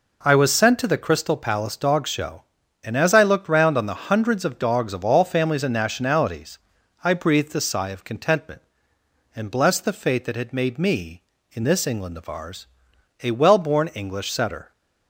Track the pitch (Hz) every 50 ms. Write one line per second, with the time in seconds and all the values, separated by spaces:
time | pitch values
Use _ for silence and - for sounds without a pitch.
0 | _ _ _ _ - 143 143 139 143 135 - - 214 233 247 240 - 202 156 123
1 | - - 160 - - - - - - 117 107 104 107 110 - - - 143 147 151
2 | 139 - - - 85 78 85 92 _ _ _ _ _ _ _ _ - 110 113 131
3 | 160 180 220 220 208 196 196 190 190 - 156 156 160 160 151 127 107 104 - -
4 | - - 196 214 220 233 226 185 - 160 117 _ 131 117 117 123 117 104 98 90
5 | 92 107 127 165 185 - - 165 160 160 156 135 139 135 117 113 110 107 - -
6 | 127 131 147 160 139 98 85 73 73 - - _ _ _ _ _ _ _ _ _
7 | - 175 180 175 - 175 147 147 147 147 - 160 - - - 101 95 98 98 95
8 | _ - 117 101 - - 160 151 - - 76 - _ _ _ _ _ _ _ _
9 | _ _ _ _ _ _ _ 113 110 101 - 127 139 175 185 - - 220 190 -
10 | - 156 127 123 - - 113 117 123 117 131 131 131 127 120 135 175 202 175 104
11 | 85 82 82 - _ _ _ _ _ _ - 113 113 135 180 185 - 147 120 107
12 | 95 90 85 82 - - 78 80 78 85 92 - - _ _ _ _ _ _ _
13 | _ _ _ _ - 123 113 117 147 180 208 202 165 147 147 147 156 160 - 104
14 | 101 95 95 98 95 - - - 120 104 - 71 - _ _ _ _ _ _ _
15 | _